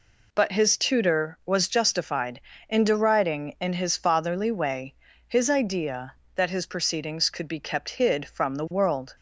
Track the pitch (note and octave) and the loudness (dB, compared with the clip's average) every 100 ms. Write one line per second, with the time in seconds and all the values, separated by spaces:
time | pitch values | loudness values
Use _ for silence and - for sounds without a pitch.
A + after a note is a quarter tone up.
0 | _ _ _ - G3+ G3 G#3+ - - B3+ | _ _ _ 0 2 2 2 2 2 2
1 | F#3 D#3 D#3 D#3+ - G3 F3 A#3 A3 - | 4 2 0 -8 -2 0 2 2 2 -2
2 | - C#3+ B2 A#2+ - - - A3 G#3+ G#3+ | -4 -4 -4 -8 -18 -20 -2 2 4 4
3 | A3 A3 F3 D3 D3 - F3+ F3 F3+ - | 4 4 2 -2 -6 -4 -4 -2 -2 0
4 | F3+ E3 E3 F3+ A3 G#3 D3 C3 C3 _ | 2 2 2 -2 -2 0 -2 -2 -8 _
5 | _ _ _ A#3+ B3 C#4+ G#3+ F#3 D3+ B2+ | _ _ _ 0 2 2 2 -2 -2 -6
6 | C3 - _ - F3+ F#3 - F3 - D#3+ | -10 -16 _ -2 0 -2 -4 -4 -4 -4
7 | D3+ D#3+ - - D#3 D#3+ - D3 - - | -6 -2 -2 -2 -8 -8 -4 -6 -6 0
8 | A#3+ D3 D3 - C#3+ C3+ D#3+ F#3 F#3+ C#3 | 0 0 -4 -4 -2 -2 -4 0 0 0
9 | C3 - | -6 -18